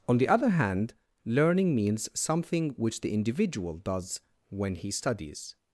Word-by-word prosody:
On 120 Hz, -, +5 dB
the 130 Hz, -, +4 dB
other 250 Hz, +2 st, +5 dB
hand, 110 Hz, -, +1 dB, 0.3 s
learning 165 Hz, +7 st, +4 dB
means 105 Hz, -1 st, 0 dB
something 165 Hz, 0 st, 0 dB
which 115 Hz, -2 st, -3 dB
the -, -, -3 dB
individual 105 Hz, -, -1 dB
does 95 Hz, +1 st, -5 dB, 0.3 s
when 100 Hz, -1 st, -4 dB
he 100 Hz, +4 st, -8 dB
studies. 100 Hz, -, -4 dB
115 Hz, 145 wpm, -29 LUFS, 100-155 Hz, 0.3 s, On